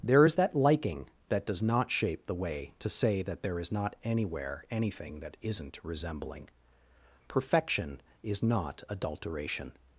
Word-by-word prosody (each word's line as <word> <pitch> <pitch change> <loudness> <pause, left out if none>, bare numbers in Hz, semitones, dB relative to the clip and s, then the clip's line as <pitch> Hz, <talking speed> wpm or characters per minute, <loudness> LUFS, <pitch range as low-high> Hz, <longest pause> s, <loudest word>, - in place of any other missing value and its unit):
There 135 +6 +9
is 160 +2 +7
that 185 -1 +3
liking. 140 - +3 0.2
That - - 0
does - - -2
not 120 +2 +2
shape - - 0
the - - -3
way 80 -6 -5
to - - -2
say 100 -3 +5
that - - -7
there 90 -4 -2
is 85 0 -4
not 105 -1 -3
anywhere 105 -12 -2
anything 105 -9 -4
that 80 - -11
isn't 90 -11 -2
resembling. 80 -1 -5 0.8
Perfection 70 -2 +1 0.2
is 105 -2 0
not 110 -11 0
adulteration. 75 0 -5
100 Hz, 150 wpm, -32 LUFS, 80-115 Hz, 0.8 s, There